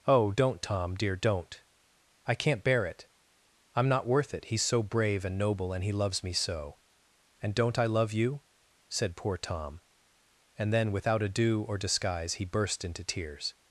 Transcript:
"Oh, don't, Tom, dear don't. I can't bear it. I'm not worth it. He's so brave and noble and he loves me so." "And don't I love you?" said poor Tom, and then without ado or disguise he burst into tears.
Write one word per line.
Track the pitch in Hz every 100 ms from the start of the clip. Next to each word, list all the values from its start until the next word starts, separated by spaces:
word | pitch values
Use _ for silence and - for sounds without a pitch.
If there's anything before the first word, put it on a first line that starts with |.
| -
"Oh, | 135 104
don't, | 101 131 113
Tom, | - 98 87
dear | 92 101
don't. | 92 117 95 - - _ _ _ _ _ _
I | -
can't | 120 156 120
bear | 131 123
it. | 90 - - _ _ _ _ _ _
I'm | - 131
not | 131 117
worth | 135 143
it. | 87
He's | - 113
so | - 120
brave | 107 117 110 101
and | 95 95
noble | 104 98 92
and | 92
he | 98
loves | 101 101 95
me | 92
so." | 87 - 85 73 - _ _ _ _ _ _
"And | 107
don't | 104 120 120
I |
love | 113 113 113
you?" | 110 117 143 _ _ _ _ _
said | - 107
poor | 85 107 90
Tom, | - 85 73 78 _ _ _ _ _ _ _ -
and | 107
then | 113 110
without | 98 117 110
ado | 104 98 113 110 110
or | 101
disguise | 101 - 98 87 85
he | -
burst | 92 107 104 -
into | 90 82
tears. | 87 - 78 73 - - _